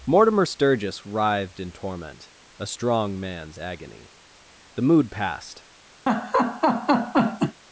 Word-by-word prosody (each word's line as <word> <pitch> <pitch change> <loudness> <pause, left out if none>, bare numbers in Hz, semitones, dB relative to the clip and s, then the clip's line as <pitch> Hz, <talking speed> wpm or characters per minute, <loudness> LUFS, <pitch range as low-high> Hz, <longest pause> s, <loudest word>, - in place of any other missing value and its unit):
Mortimer 195 +4 +6
Sturgis 135 - 0
writhed 100 -2 -1
in 90 -2 -9
torment. 85 -6 -11 0.3
A - - -8
strong 110 -5 -1
man's 85 -5 -10
agony. 85 -4 -13 0.6
The 120 - -4
mood 145 -5 +5
passed. - - -6
100 Hz, 95 wpm, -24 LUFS, 90-130 Hz, 0.6 s, Mortimer